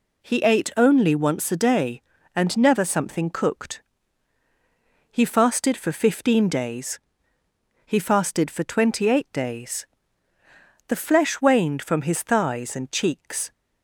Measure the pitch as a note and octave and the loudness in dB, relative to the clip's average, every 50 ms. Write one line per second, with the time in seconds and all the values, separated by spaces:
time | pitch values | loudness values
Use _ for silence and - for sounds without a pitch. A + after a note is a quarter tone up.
0 | _ _ _ _ _ - A#3+ A#3+ - A3 A3 A3 - - - A3 A#3+ C4+ C#4+ C4+ | _ _ _ _ _ -4 -2 0 2 2 2 2 0 -2 0 4 4 6 6 6
1 | G#3+ E3 D3+ D3 D3+ D3 D#3 - - - F#3 E3+ - A#3+ B3+ G#3 C#3 B2 A#2+ B2 | 4 4 2 2 2 0 0 -2 -4 -6 -2 0 2 2 2 0 -2 -4 -6 -12
2 | _ _ _ _ _ _ _ F3+ F3+ F3+ - A3 A#3+ C#4 C4+ - F#3+ - - E3 | _ _ _ _ _ _ _ -2 -2 0 2 4 4 4 4 4 0 0 -2 -2
3 | D3 - - F3 E3 E3+ - - - E3+ - _ - - - - _ _ _ _ | -4 -2 -4 -4 -4 -4 -4 -2 -2 -2 -2 _ -14 -16 -16 -18 _ _ _ _
4 | _ _ _ _ _ _ _ _ _ _ _ _ _ _ _ _ _ _ _ _ | _ _ _ _ _ _ _ _ _ _ _ _ _ _ _ _ _ _ _ _
5 | _ _ _ - A#3 - - A#3 A3+ B3 A#3 - - C4 B3 - - E3 D#3 - | _ _ _ 0 0 2 4 4 4 4 2 0 -2 -2 -2 -2 -4 -6 -4 0
6 | - A3 F3 - - B3+ A3+ A3 G#3+ F#3 D#3 C3 B2 A#2+ A#2 B2 C3 - - - | 0 0 0 0 -2 0 2 2 2 0 0 -2 -4 -6 -8 -10 -10 -10 -12 -12
7 | _ _ _ _ _ _ _ _ _ _ _ _ _ _ _ _ _ _ - G#3 | _ _ _ _ _ _ _ _ _ _ _ _ _ _ _ _ _ _ -2 -2
8 | - - G#3 G3+ F#3 - - - D#3 - - - E3 - - A3+ A3+ A#3 - - | 2 2 2 2 2 0 -2 -2 -2 -2 -2 -8 -8 -4 0 0 0 0 0 0
9 | G3+ G#3+ B3 C#4+ - _ - D3 C3 B2 A#2 A#2 A#2+ - - - - _ _ _ | 0 0 0 0 -2 _ -6 -6 -6 -6 -8 -10 -12 -10 -12 -12 -12 _ _ _
10 | _ _ _ _ _ _ _ _ _ _ _ - _ _ _ _ _ - A#3 - | _ _ _ _ _ _ _ _ _ _ _ -20 _ _ _ _ _ -6 -6 -6
11 | - - D4+ D#4+ D#4 - - - C4+ C4+ C4 A#3+ F3+ D3+ C#3+ C3+ - - E3+ D#3 | -2 0 2 2 2 0 -4 2 2 4 4 4 2 0 -2 -6 -4 -2 -2 -2
12 | C3 D#3 E3+ - - - A#3 A3 F#3+ C#3 B2 A#2+ A#2+ - - C3+ C3 - - - | -2 -2 -4 -4 -2 0 0 0 0 -2 -4 -6 -8 -10 -8 -10 -10 -6 -6 -2
13 | - F3+ C#3 _ _ _ - - - - _ _ _ _ _ _ | -2 -2 -2 _ _ _ -10 -10 -10 -10 _ _ _ _ _ _